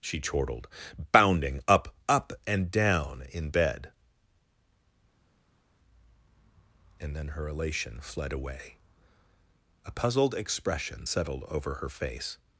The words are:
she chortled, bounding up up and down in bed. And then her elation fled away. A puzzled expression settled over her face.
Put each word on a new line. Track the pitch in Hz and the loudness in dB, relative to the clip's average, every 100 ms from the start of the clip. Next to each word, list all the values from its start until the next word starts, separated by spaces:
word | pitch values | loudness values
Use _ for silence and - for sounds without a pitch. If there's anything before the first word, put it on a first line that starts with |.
she | - 82 | -4 -4
chortled, | - 71 65 58 - - - - 73 | 0 0 0 -4 -10 -16 -14 -12 6
bounding | 110 101 87 71 67 - | 8 8 6 2 -2 6
up | 95 - - - | 6 6 -8 0
up | 139 - - - | 0 0 -10 -2
and | 101 90 | -2 2
down | 107 107 87 71 64 65 | 2 4 4 0 -8 -10
in | 85 78 | -6 0
bed. | 85 78 - - _ _ _ _ _ _ _ _ _ _ _ _ _ _ _ _ _ _ _ _ - - _ _ _ _ - _ _ - - | 2 2 0 -12 _ _ _ _ _ _ _ _ _ _ _ _ _ _ _ _ _ _ _ _ -20 -20 _ _ _ _ -20 _ _ -20 -10
And | 73 73 | -8 -6
then | 73 | -6
her | 76 76 | -6 -6
elation | 76 80 78 60 57 | -2 -2 -2 -6 -10
fled | - - 71 | -8 -6 -4
away. | 71 67 67 - - _ _ _ _ _ _ _ _ _ _ | -4 -6 -10 -14 -20 _ _ _ _ _ _ _ _ _ _
A | - | -12
puzzled | - 120 127 139 | -2 2 4 2
expression | - - - - 82 - - | 0 -4 -4 -2 -2 -6 -8
settled | - - 73 67 - | -4 -2 -2 -4 -4
over | 76 69 69 | -4 -4 -6
her | 67 | -8
face. | - 69 60 - - _ | -6 -8 -6 -10 -12 _